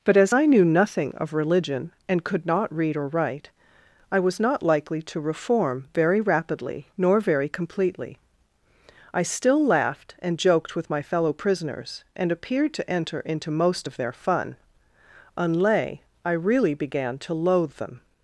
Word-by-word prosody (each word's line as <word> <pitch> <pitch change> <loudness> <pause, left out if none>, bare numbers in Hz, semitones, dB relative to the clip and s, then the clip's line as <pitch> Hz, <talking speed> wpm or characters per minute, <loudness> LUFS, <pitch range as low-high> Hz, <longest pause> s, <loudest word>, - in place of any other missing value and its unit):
But 200 -1 +5
as 195 +3 +7
I 255 +5 +5
knew 260 -10 +8
nothing 175 -3 +3
of 155 - -6
religion, 155 -2 0 0.2
and 180 -3 0
could 190 -5 -3
not 165 -2 0
read 160 -2 -1
or 145 -2 -3
write, 150 -3 -3 0.6
I 195 - +3
was 185 +1 0
not 255 +6 +1
likely 155 -1 +1
to 165 +1 -7
reform 155 - -1
very 170 +5 +3
rapidly 160 -6 -2
nor 185 +2 +4
very 155 -9 +1
completely. 180 +3 -4 0.9
I 180 - +1
still 265 - +3
laughed - - +1
and 175 -2 -3
joked 165 0 +2
with 170 -2 -5
my 150 -1 -2
fellow 165 0 0
prisoners, 180 -6 -4
and 185 -4 -1
appeared 260 - -1
to - - -6
enter 175 -3 -3
into 160 +1 -6
most 170 0 0
of 140 - -10
their - - -4
fun, 65 - -2 0.8
unlay 175 +4 +1 0.2
I 175 - 0
really 180 - +2
began 135 -3 -4
to 165 +2 -6
loathe 170 -2 +1
them. 125 -1 -11
170 Hz, 160 wpm, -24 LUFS, 155-190 Hz, 0.9 s, knew